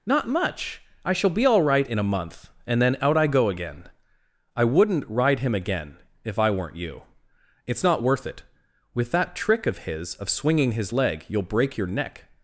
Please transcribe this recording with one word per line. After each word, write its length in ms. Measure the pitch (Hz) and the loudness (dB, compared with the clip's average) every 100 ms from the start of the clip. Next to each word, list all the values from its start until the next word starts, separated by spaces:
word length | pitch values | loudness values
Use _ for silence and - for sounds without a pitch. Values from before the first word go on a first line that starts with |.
Not 220 | - 285 226 | 0 -2 0
much! 540 | 302 359 - - - - - | -2 -2 -6 -12 -12 -20 -10
I 80 | - | -4
shall 160 | 185 196 | 0 2
be 160 | 175 | 4
all 160 | 262 220 | 4 4
right 260 | 151 139 135 | 4 2 2
in 120 | 110 | 0
a 40 | |
month, 480 | 101 98 82 - - - - | 0 0 -2 -10 -20 -16 -2
and 140 | 120 | 2
then 160 | 123 131 | 2 2
out 160 | 139 156 | 2 2
I 100 | 156 | 4
go 220 | 139 110 | 4 2
again." 400 | 90 85 73 - _ _ _ _ _ _ | 0 -8 -12 -20 _ _ _ _ _ _
"I 100 | - | 0
wouldn't 440 | 117 143 214 170 - | 2 4 4 2 -2
ride 320 | 110 131 131 | 0 0 0
him 140 | 131 | 0
again, 420 | 104 92 90 76 69 _ _ | -2 -2 -4 -6 -16 _ _
if 140 | 110 98 | -8 0
I 120 | 110 | 0
weren't 260 | 98 85 82 | 0 -4 -8
you. 260 | 85 65 - _ _ _ _ _ - | -10 -10 -20 _ _ _ _ _ -6
It's 160 | 120 | 0
not 200 | 185 156 | 0 2
worth 240 | 120 135 | 2 0
it. 180 | - - - _ _ _ _ | -2 -14 -20 _ _ _ _
With 180 | 120 120 | -4 0
that 240 | 175 175 | 0 -2
trick 320 | - - 233 180 | -4 0 0 0
of 120 | 90 | -4
his 360 | - 80 87 | -6 -6 -8
of 140 | - 98 | -8 -6
swinging 420 | - 147 160 131 | -2 0 2 2
his 220 | 110 98 | 0 -2
leg, 340 | 120 123 80 - | 0 0 -2 -4
you'll 160 | 104 | -4
break 340 | 90 107 135 - | 0 0 0 -2
your 100 | 92 | -4
neck." 380 | 107 123 - - _ | -4 -6 -12 -20 _